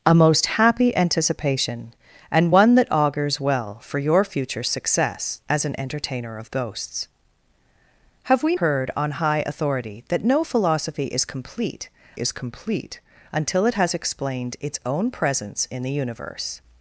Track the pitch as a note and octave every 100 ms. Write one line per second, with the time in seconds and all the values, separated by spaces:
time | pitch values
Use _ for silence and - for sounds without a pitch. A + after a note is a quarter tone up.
0 | - E3 D#3+ D#3 - - A3+ A#3 B3 -
1 | F3 - D#3 D#3+ D3 C3+ - A#2+ A#2 _
2 | _ - - D3+ E3+ F#3 A3+ B3 - D#3
3 | D3 C#3+ D3 - C#3 C3 G#2+ G#2+ - C#3+
4 | C#3+ E3+ G#3 C#3+ C3 - B2 C3 - -
5 | C3+ - - - _ D3 D3 - C3 D3
6 | - B2+ A#2 A2 A2 C3+ A#2 - - -
7 | - _ _ _ _ _ _ _ _ _
8 | _ _ - B3+ D#4 F4 E3 C#3 C3 -
9 | D3+ C3+ D#3+ D3+ - - D3 C3+ A2+ G#2
10 | _ F3 A3 C#4+ E4 A#3+ F#3 D#3 - -
11 | C#3 - - C3+ - - G3+ - - _
12 | - - B2 - B2 - - A3 - -
13 | _ _ - D#3 D3 F#3 A3 G#3 F3 E3
14 | - - C#3 B2+ B2 - D3 - B2 D3
15 | A#3+ - D3 - G#2 - - B2+ C3 C#3+
16 | B2+ A#2 - - - - _ _